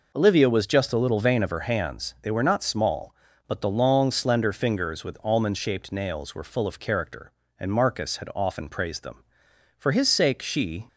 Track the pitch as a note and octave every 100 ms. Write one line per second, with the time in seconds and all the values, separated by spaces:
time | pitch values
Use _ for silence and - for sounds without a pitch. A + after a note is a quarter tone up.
0 | _ - G3 F3 C3 A2+ G2+ C#3+ - A#2
1 | B2 G#2+ A#2+ B2 F#2+ E2+ G2+ A2+ D#2+ B1
2 | - - G#2+ A2 C#3+ G3 - G#2+ G#2 D2
3 | - _ _ _ _ - G#2 G#2 C3 C3+
4 | C3+ - B2+ A#2 A2 - A#2+ G2+ E2+ D#2+
5 | F#2 - G#2+ A2+ G#2+ G2 - F#2+ - G2
6 | G2 D#2 C#2+ - D#2 B2+ G2+ - - G2
7 | D#2+ - - _ _ _ F#2+ G#2+ B2+ -
8 | D#2 - - - F#2+ - D2+ - F2 D2+
9 | B1+ - _ _ _ _ _ _ D3 G#3+
10 | C4+ - D#3 B2+ - D#3 F#2+ E2+ -